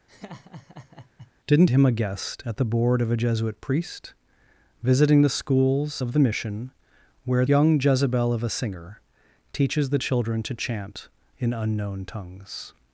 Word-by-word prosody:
Didn't 160 +4 +5
him 135 +2 +5
a 130 - +4
guest 105 -2 -5
at 115 -3 -6
the 130 - 0
board 120 +2 +1
of 115 - -1
a 120 - +1
Jesuit 115 -2 -2
priest, 150 +5 -5 0.7
visiting 145 +3 +5
the 145 - +4
schools 135 +2 0
of 125 -2 -3
the 150 - +1
Mission 115 -2 -1 0.5
where 125 0 +1
young 145 +2 +4
Jezebel 130 -3 +2
of 120 0 -3
a 115 - -2
singer 95 -5 -7 0.5
teaches 140 0 0
the 140 - +1
children 115 -3 -2
to 125 - -6
chant 105 -4 -7 0.3
in 120 -1 -1
unknown 105 -4 -4
tongues? 95 -1 -12
120 Hz, 145 wpm, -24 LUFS, 110-135 Hz, 0.7 s, Didn't